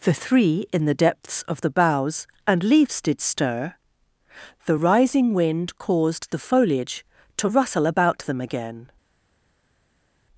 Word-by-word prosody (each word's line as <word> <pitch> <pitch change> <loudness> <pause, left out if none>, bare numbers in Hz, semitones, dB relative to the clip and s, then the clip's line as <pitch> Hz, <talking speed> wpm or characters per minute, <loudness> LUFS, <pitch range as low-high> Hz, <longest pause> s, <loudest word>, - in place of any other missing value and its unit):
The 185 - +2
three 205 - +2
in 170 -4 0
the 145 -1 +1
depths 165 +4 0
of 165 -6 -7
the 160 - 0
boughs 155 -3 +1 0.2
and 190 -4 +3
leaves 285 +5 +4
did 150 -3 -2
stir. 125 -4 -2 0.9
The 165 - +2
rising 235 - +3
wind 170 0 -1
caused 165 -3 -2
the 165 - -3
foliage 160 - 0 0.3
to 200 - 0
rustle 210 - +1
about 170 +1 +1
them 140 -4 -6
again. 120 -2 -9
165 Hz, 135 wpm, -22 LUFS, 150-200 Hz, 0.9 s, leaves